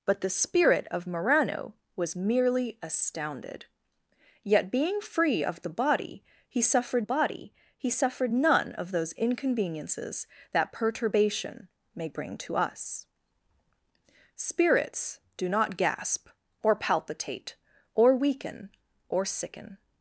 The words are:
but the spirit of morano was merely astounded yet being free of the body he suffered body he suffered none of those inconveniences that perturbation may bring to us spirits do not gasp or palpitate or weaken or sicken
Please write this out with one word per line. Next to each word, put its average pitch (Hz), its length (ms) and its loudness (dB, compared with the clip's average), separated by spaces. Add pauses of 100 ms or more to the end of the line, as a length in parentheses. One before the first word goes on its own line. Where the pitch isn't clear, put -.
but 202 160 2
the 190 80 -2
spirit - 600 4
of 175 160 -4
morano 190 680 0 (200)
was 170 200 -2
merely 247 680 2
astounded - 840 -8 (760)
yet 196 280 4
being 349 300 0
free 311 420 2
of - 180 -2
the 175 80 -6
body 247 540 -2 (260)
he 247 120 0
suffered 240 460 2
body - 520 -2 (260)
he 254 120 -2
suffered 254 440 0
none 269 400 2
of 180 180 -6
those 165 220 -2
inconveniences 233 1120 -2 (260)
that - 200 0
perturbation 214 960 -2 (260)
may 165 140 -6
bring - 300 -8
to - 160 -6
us - 520 -4 (1300)
spirits - 840 0 (180)
do 180 120 -4
not 196 280 0
gasp - 520 -2 (340)
or 214 120 6
palpitate - 800 -4 (380)
or 247 220 8
weaken 262 560 -2 (380)
or 190 160 0
sicken - 520 -10 (240)